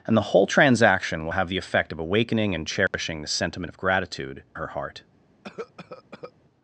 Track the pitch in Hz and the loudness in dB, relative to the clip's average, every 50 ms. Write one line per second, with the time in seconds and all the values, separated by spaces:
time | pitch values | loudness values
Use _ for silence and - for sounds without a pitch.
0 | _ - 113 110 101 - - 175 196 - - 196 160 139 123 104 117 104 95 92 | _ 4 2 2 2 4 4 4 4 6 4 4 6 6 6 6 6 4 4 4
1 | - - 90 80 80 80 82 95 95 82 92 92 - - - 98 82 - 80 76 | 0 -4 -4 -4 -4 -4 -2 -2 -2 -2 -2 -4 -4 0 0 0 0 0 -6 -8
2 | 82 82 98 110 117 - 120 110 107 101 90 80 78 - - - 98 90 - - | -4 0 0 0 2 2 0 0 0 0 -2 -4 -4 -4 0 0 0 0 0 -4
3 | - - 82 78 76 - - - 95 85 - 92 87 80 - - - 92 92 95 | -6 -8 -8 -8 -8 -6 -4 -2 -2 -4 -4 -8 -10 -10 -10 -4 0 0 2 0
4 | 92 - - - 69 67 67 - - _ _ 85 78 - - 73 69 - - - | 0 -4 -10 -10 -10 -10 -10 -14 -18 _ _ -10 -10 -8 -8 -8 -8 -8 -12 -16
5 | _ _ _ _ _ _ _ _ _ - - - - _ _ - - _ - - | _ _ _ _ _ _ _ _ _ -16 -14 -14 -16 _ _ -20 -20 _ -20 -20
6 | _ _ - - - - _ _ _ _ _ _ | _ _ -18 -18 -18 -20 _ _ _ _ _ _